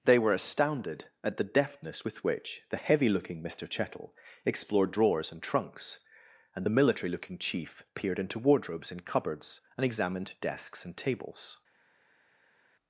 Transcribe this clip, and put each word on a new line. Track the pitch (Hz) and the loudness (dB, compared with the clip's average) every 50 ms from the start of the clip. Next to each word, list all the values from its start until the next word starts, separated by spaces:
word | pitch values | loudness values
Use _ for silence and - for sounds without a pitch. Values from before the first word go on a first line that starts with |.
| _ | _
They | - 123 | 8 6
were | - 110 107 98 | 8 6 4 2
astounded | - - - - - 147 151 151 131 - 85 78 147 - - _ _ - | 2 2 0 2 2 2 2 0 -4 -4 -6 -8 -8 -12 -18 _ _ -4
at | 107 101 | -4 -2
the | - 104 | -2 -4
deftness | 98 - 139 139 139 - - - 80 78 - - | 2 2 2 2 2 -6 -12 -12 -10 -10 -6 -6
with | - - - - | -6 -8 -2 -2
which | 90 73 - - - - - _ _ | -2 -2 -2 -6 -10 -12 -12 _ _
the | - | -6
heavy | - - - 151 147 139 110 | -6 2 2 4 4 6 4
looking | 101 90 - - 90 78 | 4 2 0 -4 -10 -8
Mister | 80 82 - - 85 | -6 -8 -6 -6 -6
Chettle | 82 - - 104 - - - - - _ - - - - _ _ | -6 -4 -4 -4 -4 -6 -14 -16 -16 _ -20 -20 -20 -20 _ _
explored | - - - - - 104 101 95 90 | -2 -2 -2 -4 2 4 4 4 4
drawers | 90 104 113 107 87 78 78 - | 4 4 4 4 4 2 -2 -4
and | 82 82 | -8 -8
trunks, | - - - 131 92 73 - - - - - - _ _ - - - - - _ _ _ _ | -4 0 0 0 0 -2 -10 -8 -8 -8 -8 -10 _ _ -20 -20 -20 -20 -20 _ _ _ _
and | 95 95 | -2 -2
the | 104 | 2
military | 110 127 143 127 110 - - 90 | 4 6 6 4 4 0 -2 -4
looking | 87 85 - - 92 90 | -4 -6 -6 -12 -8 -4
chief | - - - 90 76 - - - - _ _ | -4 -2 -2 -4 -6 -6 -14 -20 -20 _ _
peered | - - 95 90 - | -4 -2 -2 -2 -2
into | 95 95 - 113 | -4 -4 -6 2
wardrobes | 120 139 143 123 - - 82 85 - - | 6 6 6 6 4 -4 -8 -8 -8 -10
and | 92 87 - | -12 -12 -12
cupboards | - - 123 - 87 78 76 - - - - _ _ _ | -2 -4 -2 -2 -2 -6 -4 -6 -8 -8 -10 _ _ _
and | - 135 | -2 -2
examined | 127 113 110 98 90 92 92 95 - - _ | -2 0 0 -2 -2 -2 -4 -6 -8 -10 _
desks | - 76 69 - - - - - - | -6 -6 -4 -4 -8 -6 -6 -8 -8
and | 90 87 | -6 -8
tables. | - - 139 123 98 - - - - - - - - _ _ _ _ _ _ _ _ _ _ _ _ _ _ _ _ _ _ _ _ _ _ _ _ _ | -4 -4 -4 -4 -4 -8 -12 -10 -10 -10 -10 -10 -14 _ _ _ _ _ _ _ _ _ _ _ _ _ _ _ _ _ _ _ _ _ _ _ _ _